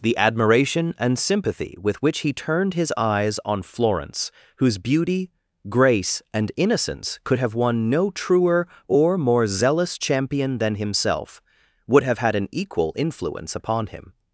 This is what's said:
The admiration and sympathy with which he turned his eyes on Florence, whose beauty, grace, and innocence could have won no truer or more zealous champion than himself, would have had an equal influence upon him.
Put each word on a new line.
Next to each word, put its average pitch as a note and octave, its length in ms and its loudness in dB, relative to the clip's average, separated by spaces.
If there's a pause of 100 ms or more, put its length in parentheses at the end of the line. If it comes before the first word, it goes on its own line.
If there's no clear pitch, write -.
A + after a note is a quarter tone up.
The A2+ 160 0
admiration A#2 800 2
and B2 220 0
sympathy - 600 -4
with G2+ 220 -2
which D#3 180 0
he D3 140 -2
turned F3+ 400 -2
his E3 240 -2
eyes G#2+ 480 0
on G#2 160 -2
Florence, G2 680 -2 (240)
whose A#2 240 2
beauty, E3 500 -2 (400)
grace, A#2+ 540 2 (100)
and G#2+ 240 0
innocence E3+ 680 -2
could B2+ 140 0
have B2 160 -2
won A#2 340 0
no D#3+ 220 2
truer F3 580 2 (200)
or D#3+ 320 4
more A#2+ 260 4
zealous B2+ 540 0
champion C3+ 580 -2
than G#2+ 180 0
himself, G2 640 -2 (460)
would B2+ 160 6
have B2+ 160 0
had A#2 180 0
an G2+ 160 -2
equal F2+ 440 -4
influence G#2+ 600 -6
upon A2+ 320 -4
him. - 260 -18 (200)